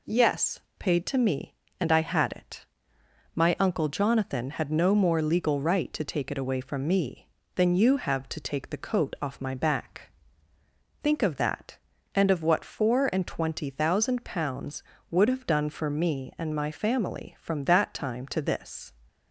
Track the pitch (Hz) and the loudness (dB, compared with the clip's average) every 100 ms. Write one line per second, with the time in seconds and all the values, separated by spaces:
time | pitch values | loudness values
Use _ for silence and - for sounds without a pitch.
0 | - 220 220 - - - _ _ - 175 | -2 2 2 2 -4 -6 _ _ 0 0
1 | 175 262 233 139 - _ _ _ 165 160 | 2 0 2 0 -4 _ _ _ 2 2
2 | 156 175 123 - - - - _ _ _ | 2 0 0 -4 -14 -20 -20 _ _ _
3 | _ _ _ - 170 - 190 175 151 - | _ _ _ 0 2 2 0 2 -2 0
4 | 208 233 202 131 127 147 143 156 180 208 | 2 2 0 -4 -4 -4 0 2 4 4
5 | 185 165 156 170 156 143 147 190 - - | 4 2 2 0 2 0 0 0 -2 -6
6 | 151 147 135 139 131 131 127 135 143 190 | -4 -4 -4 -4 -2 -4 -4 -4 0 0
7 | 131 - _ _ _ - 180 175 233 269 | 0 -8 _ _ _ 0 2 4 4 4
8 | - 135 - - - 143 - 170 - 208 | 0 -4 -4 -10 -4 -6 -4 -10 -2 0
9 | 147 - 139 - 131 131 160 139 - - | 0 -2 -6 -6 -8 -2 0 0 -6 -20
10 | - _ _ _ _ _ _ _ _ _ | -20 _ _ _ _ _ _ _ _ _
11 | - - 196 139 120 - - - _ _ | -2 2 0 2 -2 -2 -12 -20 _ _
12 | _ - 196 180 160 160 - - 214 254 | _ 2 2 4 4 2 0 -2 2 2
13 | 277 190 175 - 160 156 139 - 156 190 | 2 0 -2 -2 -4 -2 -6 -2 0 2
14 | 220 247 - 180 147 127 143 - - - | 0 -2 -4 -4 -4 -4 -8 -10 -16 -20
15 | _ 170 214 254 - 151 151 - 151 147 | _ 2 2 2 0 0 0 -2 -2 0
16 | 170 135 131 - 160 151 147 - 214 262 | 0 -2 -6 -6 -4 -2 -4 -4 -2 0
17 | 160 98 - - - 151 139 180 - - | -2 -4 -10 -14 -6 -4 4 2 2 -6
18 | 139 120 131 170 147 - - - - - | -6 -6 -4 -2 -2 -4 -6 -16 -16 -20
19 | - _ _ | -20 _ _